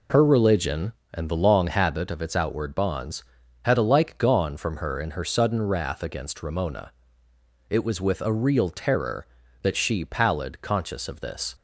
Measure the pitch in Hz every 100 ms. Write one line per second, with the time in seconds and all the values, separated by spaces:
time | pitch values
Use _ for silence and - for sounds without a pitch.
0 | _ 135 151 135 110 104 71 78 98 -
1 | _ - 80 82 98 101 87 101 90 78
2 | 87 80 80 92 78 67 69 73 98 71
3 | 67 - - - - _ - 120 107 139
4 | 160 - 117 117 78 73 82 80 78 67
5 | 80 90 82 - 117 113 104 90 73 -
6 | 82 71 71 - 76 85 87 53 - _
7 | _ _ _ _ _ _ _ 113 110 98
8 | 95 92 110 110 131 139 90 - - 113
9 | 64 52 - - _ _ 98 - - 104
10 | 78 - 113 76 67 - - 101 85 71
11 | - 67 - - - -